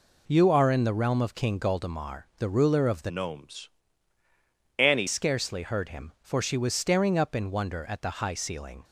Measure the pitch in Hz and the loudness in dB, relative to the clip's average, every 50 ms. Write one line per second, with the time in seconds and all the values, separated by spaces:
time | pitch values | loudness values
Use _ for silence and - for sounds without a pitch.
0 | _ _ _ _ _ - 147 160 180 190 160 143 139 131 131 131 120 113 101 107 | _ _ _ _ _ 2 6 6 6 8 6 6 6 6 4 4 2 2 2 2
1 | 117 120 123 123 120 110 - - - 113 101 92 - 98 95 90 92 87 82 80 | 2 2 2 2 0 -2 -2 -2 -2 0 0 0 0 0 0 0 -2 -6 -6 -6
2 | 76 71 67 69 - _ _ _ 117 98 92 120 147 151 151 147 139 123 107 80 | -6 -8 -10 -12 -14 _ _ _ -6 0 2 4 4 4 4 2 2 0 0 -2
3 | - 104 87 92 95 87 78 73 69 - - - - - _ _ _ _ _ _ | -6 -6 -4 -4 -4 -4 -6 -10 -14 -16 -16 -16 -16 -18 _ _ _ _ _ _
4 | _ _ _ _ _ _ _ _ _ _ _ _ _ _ _ - 127 143 143 123 | _ _ _ _ _ _ _ _ _ _ _ _ _ _ _ 2 4 4 4 2
5 | 98 90 - - - 156 139 123 - - 104 90 82 - 117 104 92 - 80 71 | 0 -2 -4 -2 0 0 0 -2 -4 -6 -6 -8 -6 -4 -4 -4 -4 -6 -10 -12
6 | 69 76 _ _ _ - - 131 - - 139 123 120 123 - - - - 180 185 | -12 -14 _ _ _ -4 -4 -2 -2 -2 -2 -2 -2 -2 -2 -2 0 0 2 2
7 | 196 202 185 165 151 - - 120 101 95 92 104 101 95 90 85 76 - 107 - | 2 2 2 2 0 0 -2 -6 -4 -2 -2 -4 -4 -4 -6 -8 -8 -8 -8 -6
8 | - 95 - - 110 98 90 - - - 87 73 71 67 62 65 67 _ | -6 -8 -6 -4 -4 -4 -4 -6 -6 -8 -8 -10 -10 -12 -16 -18 -20 _